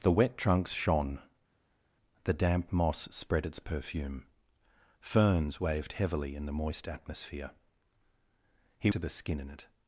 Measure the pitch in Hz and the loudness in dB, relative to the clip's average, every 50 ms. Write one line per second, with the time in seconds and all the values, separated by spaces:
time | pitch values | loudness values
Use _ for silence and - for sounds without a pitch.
0 | - 98 85 92 123 - - - - 104 90 92 90 - - - - 95 82 76 | 4 4 6 6 4 2 2 0 2 4 4 4 4 0 -4 0 2 2 4 4
1 | 71 69 71 - - _ _ _ _ _ _ _ _ _ _ _ _ _ _ _ | 2 -2 -6 -8 -12 _ _ _ _ _ _ _ _ _ _ _ _ _ _ _
2 | _ _ _ _ _ - 85 78 95 87 87 90 87 - 95 87 85 80 76 - | _ _ _ _ _ -2 0 2 2 2 2 2 0 0 0 2 2 2 0 -2
3 | - - - - - - 85 80 80 82 - - _ - 80 73 65 - - 82 | -6 -4 -6 -6 -2 0 -2 -2 -2 -4 -8 -10 _ -4 -6 -4 -4 -6 -6 -6
4 | 71 69 67 67 - _ _ _ _ _ _ _ _ _ _ _ _ _ _ _ | -4 -4 -8 -10 -12 _ _ _ _ _ _ _ _ _ _ _ _ _ _ _
5 | - - - 113 107 101 92 85 78 73 - - 90 80 78 76 76 - - - | -14 0 4 4 6 6 6 4 2 0 -2 -2 -2 0 0 -2 -4 -6 -2 -2
6 | 101 87 87 76 71 69 71 73 73 73 71 76 78 78 80 - - 87 80 - | 0 0 0 -2 -2 -4 -6 -6 -6 -4 -4 -2 -2 -2 -4 -6 -6 -8 -10 -10
7 | _ - 76 - - - - 71 71 69 - _ _ _ _ _ _ _ _ _ | _ -10 -10 -8 -8 -8 -8 -10 -10 -10 -14 _ _ _ _ _ _ _ _ _
8 | _ _ _ _ _ _ _ _ _ _ _ _ _ _ _ _ - 107 101 92 | _ _ _ _ _ _ _ _ _ _ _ _ _ _ _ _ 2 2 2 2
9 | 82 80 - - - - 82 71 67 69 71 - - _ _ _ _ | -2 -4 -4 -4 -2 -2 -4 -4 -4 -10 -12 -16 -18 _ _ _ _